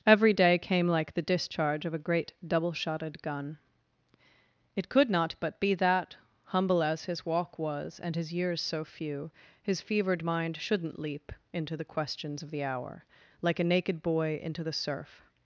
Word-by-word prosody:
Every 215 0 +10
day 175 -3 +7
came 175 0 +2
like 165 -2 +1
the 175 - 0
discharge 155 -3 0
of 165 - -3
a 165 - -2
great 165 +1 0
double 165 +1 +1
shotted 155 +1 -4
gun. 145 0 -6 1.2
It 195 -4 -3
could 275 0 +6
not 165 -4 +2
but 160 -3 -4
be 200 0 +4
that, 185 -1 +3 0.3
humble 185 -2 +3
as 160 0 0
his 175 -3 -4
walk 170 +1 -1
was, 150 -2 -4
and 170 -1 -4
his 170 0 -3
years 175 -2 0
so 160 -1 -2
few, 150 -1 -7 0.3
his 195 -4 -1
fevered 190 -5 +1
mind 165 -1 -1
shouldn't 165 -3 -2
leap 150 -1 -7 0.2
into 160 -2 -4
the 160 - -6
questions 150 -1 -4
of 155 -2 -12
the 145 -2 -3
hour 130 -2 -5 0.4
like 170 +1 +1
a - - +3
naked 175 -1 +2
boy 160 -2 +1
into 165 0 -5
the 160 0 -4
surf. - - -4
165 Hz, 180 wpm, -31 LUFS, 155-180 Hz, 1.2 s, Every